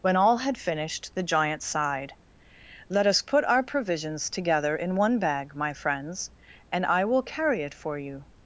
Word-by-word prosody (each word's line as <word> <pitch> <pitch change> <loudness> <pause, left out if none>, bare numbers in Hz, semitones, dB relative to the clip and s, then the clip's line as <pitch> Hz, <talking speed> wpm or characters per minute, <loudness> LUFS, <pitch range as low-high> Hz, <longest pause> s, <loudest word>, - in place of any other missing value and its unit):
When 185 0 +3
all 210 +6 +6
had 260 +1 -2
finished, 160 -4 -4
the 185 - -3
giant 155 -3 +1
sighed, 140 -3 -2 0.8
"Let 200 +2 +2
us 200 -2 +6
put 290 +1 +2
our 250 +2 +5
provisions 165 - -3
together 155 -5 +1
in 175 +3 -3
one 215 +5 +3
bag, 145 -5 -2
my 150 +1 -3
friends, 145 +5 -4 0.4
and 180 +1 0
I 185 +2 +4
will 255 +5 +3
carry 300 - -1
it 145 -1 -7
for 150 -2 -6
you." 140 0 -11
170 Hz, 180 wpm, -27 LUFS, 150-205 Hz, 0.8 s, all